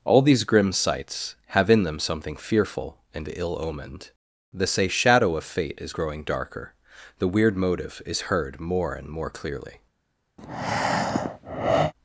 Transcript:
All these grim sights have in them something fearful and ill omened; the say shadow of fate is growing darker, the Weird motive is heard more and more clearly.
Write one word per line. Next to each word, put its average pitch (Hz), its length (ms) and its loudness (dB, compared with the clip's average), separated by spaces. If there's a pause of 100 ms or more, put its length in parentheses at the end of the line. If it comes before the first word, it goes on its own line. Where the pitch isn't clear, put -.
All 123 180 8
these 135 220 6
grim 101 280 6
sights - 640 -4 (120)
have 98 220 2
in 110 140 6
them 78 160 -4
something 78 380 -4
fearful - 600 -2 (160)
and 78 220 -8
ill 85 260 -4
omened; 73 500 -10 (420)
the 95 140 0
say 98 200 0
shadow 117 480 4
of 78 80 -4
fate - 360 -6
is 80 140 -10
growing 76 320 -6
darker, 65 500 -6 (460)
the 95 80 0
Weird 107 300 4
motive 87 480 -2
is - 240 -6
heard 78 320 -2
more 85 320 -2
and 69 160 -10
more 78 220 -6
clearly. - 520 -10 (2250)